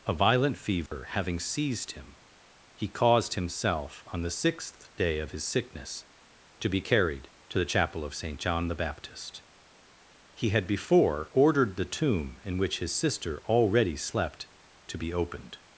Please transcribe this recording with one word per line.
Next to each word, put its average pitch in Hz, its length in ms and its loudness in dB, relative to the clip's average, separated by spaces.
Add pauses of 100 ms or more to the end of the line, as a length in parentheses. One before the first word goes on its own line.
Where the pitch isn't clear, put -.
A 104 60 2
violent 123 440 4
fever 80 540 -2
having 90 280 -2
seized 143 520 -4
him, - 260 -16 (560)
he - 140 -4
caused 117 480 2
himself 85 720 -2
on 85 160 -4
the 85 80 -2
sixth - 640 -4
day 82 240 0
of 76 100 -6
his - 140 -8
sickness - 640 -6 (540)
to 104 100 -2
be 95 120 2
carried 87 480 2 (220)
to - 100 0
the 90 60 2
chapel 82 400 0
of 73 100 -8
Saint 78 240 -8
John 85 300 0
the 82 100 -4
Baptist; - 640 -8 (920)
he 113 180 0
had 98 160 2
before 98 680 2
ordered 135 420 6
the 95 80 -2
tomb 82 600 -2
in 92 120 -4
which 92 220 -2
his 87 160 -4
sister - 500 -4
already 107 520 2
slept - 500 -4 (400)
to - 100 -10
be 82 160 -6
opened. 85 440 -4 (200)